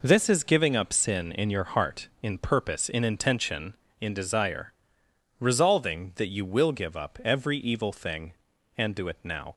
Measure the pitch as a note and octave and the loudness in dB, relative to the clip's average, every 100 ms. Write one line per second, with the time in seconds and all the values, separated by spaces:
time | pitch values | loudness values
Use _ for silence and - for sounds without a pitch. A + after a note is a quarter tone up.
0 | C3+ G#3 - F#3 - D#3+ D#3 B2 G2 - | 6 6 6 0 4 4 4 2 0 0
1 | - F#2+ E2+ - G#2 G2+ F#2 A#2+ D#2+ - | 0 0 -2 -2 -2 0 0 0 0 -4
2 | - _ A2+ F#2+ - C3+ - - - A#2+ | -18 _ -6 -6 0 0 0 -6 -2 0
3 | A#2 G#2 - A#2+ - D2+ E2+ - _ _ | 0 0 0 0 -2 -6 -8 -14 _ _
4 | G#2+ G2 F2+ A2 G2 D#2 - _ _ _ | -6 -4 -2 0 0 -4 -12 _ _ _
5 | _ _ _ _ B2 A#2+ F3 G3+ G#2 D#2+ | _ _ _ _ 0 4 6 4 2 -4
6 | F#2+ - G2+ G2 F#2+ G#2+ D#3+ A#2+ F2 E2 | -8 -4 -2 -2 -2 2 2 0 -6 -6
7 | D2 - G#2+ C3 B2+ C#3+ A#2+ A#2 G#2+ - | -10 -6 -2 0 -2 -4 -2 -2 -4 -4
8 | F2+ D#2+ D#2+ - _ _ _ - G#2+ G2+ | -8 -8 -10 -18 _ _ _ -4 -4 -2
9 | F2+ - F2 D#2 C#2+ | -6 -6 -8 -8 -8